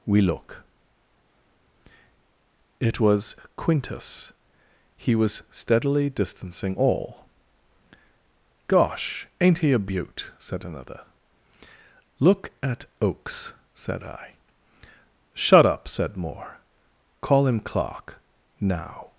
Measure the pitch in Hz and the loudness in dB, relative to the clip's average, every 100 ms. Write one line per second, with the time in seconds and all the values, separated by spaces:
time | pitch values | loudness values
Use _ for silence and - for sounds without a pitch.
0 | - 104 95 78 - - - _ _ _ | 4 4 4 0 -10 -20 -20 _ _ _
1 | _ _ _ _ _ _ _ _ - _ | _ _ _ _ _ _ _ _ -20 _
2 | _ _ _ _ _ _ _ _ 113 - | _ _ _ _ _ _ _ _ -2 2
3 | 107 104 - - - - - 156 - - | 4 4 0 -14 -18 -4 0 0 -2 -10
4 | - - - _ _ _ _ _ _ _ | -8 -10 -14 _ _ _ _ _ _ _
5 | - 110 110 - - - - 117 139 143 | 0 2 2 -2 -10 -12 2 2 2 0
6 | 143 135 95 - 90 87 98 95 131 82 | 0 -2 -2 -4 -10 -6 -6 0 0 0
7 | - - _ _ _ _ _ _ _ - | -6 -14 _ _ _ _ _ _ _ -20
8 | _ _ _ _ _ _ - 185 87 - | _ _ _ _ _ _ 2 2 4 -2
9 | - - - _ 180 170 151 123 98 95 | -10 -10 -14 _ 2 4 2 2 0 -4
10 | - - - - - 90 90 76 64 - | -6 -12 -16 -18 -10 -8 -8 -12 -14 -18
11 | - _ _ _ _ _ - - - _ | -18 _ _ _ _ _ -20 -20 -20 _
12 | _ _ 147 202 - _ 139 120 - _ | _ _ 4 4 -2 _ -6 -6 -10 _
13 | 101 - - - - - _ - - 92 | -2 -2 -8 -8 -8 -14 _ -12 -8 -8
14 | 87 - - _ _ _ _ _ - - | -8 -16 -18 _ _ _ _ _ -20 -20
15 | _ _ _ - - 185 113 - - - | _ _ _ -6 6 8 8 2 -6 -4
16 | 82 98 82 69 - - _ _ _ _ | -4 -4 -8 -10 -16 -18 _ _ _ _
17 | _ _ - 139 135 117 - 101 - - | _ _ 0 2 4 0 -2 -4 -4 -8
18 | - - _ _ _ _ 98 85 82 - | -18 -20 _ _ _ _ -2 -2 -6 -14
19 | - | -18